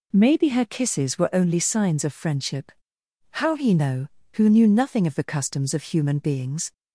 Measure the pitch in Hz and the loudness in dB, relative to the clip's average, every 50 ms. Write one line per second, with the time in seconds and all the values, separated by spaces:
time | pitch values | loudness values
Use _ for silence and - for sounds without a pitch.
0 | _ _ - 196 214 262 311 320 349 294 240 247 240 - - - 254 - - - | _ _ 2 4 4 4 4 2 2 0 2 0 -2 -2 -4 -6 -4 -4 -2 -2
1 | 139 131 - - 175 - - 185 180 175 170 170 - - - 220 208 185 156 143 | -2 -2 0 -2 -2 0 2 0 0 2 0 -2 -2 -2 -2 0 0 0 0 0
2 | - 151 - - - 165 147 135 - - - 135 - - _ _ _ _ _ _ | -2 -4 -6 -4 -4 -4 -4 -4 -4 -6 -8 -8 -10 -12 _ _ _ _ _ _
3 | _ _ _ _ _ _ - - 269 320 320 285 294 233 185 160 147 135 131 127 | _ _ _ _ _ _ -8 -4 -2 -2 -2 0 2 2 2 2 2 0 -2 -4
4 | 139 - - - _ _ _ - 214 214 214 226 233 214 202 226 262 - - 233 | -8 -10 -14 -20 _ _ _ 2 4 6 6 6 6 6 4 2 0 0 0 -2
5 | 175 160 - - 143 - - 147 139 - - 143 139 139 - 151 - - - 165 | 0 0 -2 -4 -6 -4 -4 -4 -4 -4 -4 -4 -4 -2 -4 -6 -6 -2 -2 0
6 | 143 143 143 147 - 156 143 131 127 131 143 165 - - _ _ _ _ | 0 0 -2 -2 -2 -4 -4 -4 -6 -8 -6 -8 -8 -10 _ _ _ _